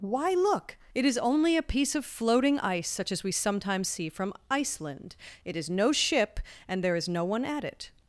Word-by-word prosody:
Why, 260 - 0
look! 380 +3 +1 0.2
It 255 - 0
is 275 -3 +4
only 310 +7 +3
a 320 - +3
piece 275 +1 0
of 300 -3 -1
floating 245 +5 +3
ice 175 - -1
such 195 0 -3
as 180 - -2
we 190 - -3
sometimes 195 -2 0
see 165 -3 -3
from 190 +5 -6 0.2
Iceland. 185 - -3 0.3
It 180 - -8
is 165 0 -5
no 205 +9 +3
ship, 260 -8 +3 0.3
and 185 0 -3
there 180 -2 +2
is 170 +1 -2
no 170 -1 -1
one 220 +7 -1
at 295 0 -4
it." - - -9
210 Hz, 210 wpm, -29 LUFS, 185-280 Hz, 0.3 s, is